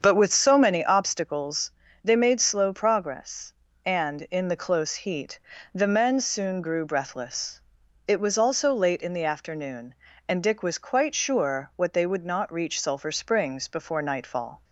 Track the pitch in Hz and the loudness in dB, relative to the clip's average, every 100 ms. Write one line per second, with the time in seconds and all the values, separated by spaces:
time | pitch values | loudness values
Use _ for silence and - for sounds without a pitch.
0 | 202 196 202 - 277 277 240 175 - 196 | 6 6 4 4 6 8 6 4 4 4
1 | 190 - 160 147 143 147 - _ _ _ | 2 -4 -4 -4 -4 -6 -6 _ _ _
2 | 196 233 240 247 - 208 196 190 220 220 | 2 4 4 2 0 2 0 2 2 2
3 | 160 131 - - - _ _ _ 185 180 | -2 -10 -12 -16 -16 _ _ _ -2 0
4 | 151 147 - 185 185 170 - 170 151 - | -2 -4 -4 -4 -2 -4 0 0 0 -6
5 | 202 156 - - _ - - 185 202 208 | -6 -6 -8 -16 _ -20 -14 -2 2 4
6 | 247 269 247 - 190 185 160 165 156 147 | 2 2 -2 -4 -4 -4 -4 -4 -2 -4
7 | 135 127 120 - - - _ _ _ _ | -4 -10 -8 -8 -10 -12 _ _ _ _
8 | - 196 208 208 233 269 285 254 180 175 | -2 0 0 2 2 2 0 2 2 0
9 | 175 175 156 151 - 156 139 123 120 - | -4 -2 -2 -4 -8 -8 -8 -10 -14 -20
10 | - - - 185 196 220 180 160 - 254 | -20 -14 -4 0 0 0 -4 -6 0 0
11 | 302 - - 254 143 135 143 - 175 175 | 2 -2 0 0 0 -2 -6 -4 0 0
12 | 175 190 170 180 208 165 160 - 156 139 | 0 -2 -2 -4 -2 -4 -4 -4 -2 -4
13 | 156 - - 220 147 131 - 165 - 160 | -4 -6 0 0 0 -6 -8 -10 -4 -4
14 | 147 135 123 127 117 - _ | -2 -6 -4 -6 -6 -14 _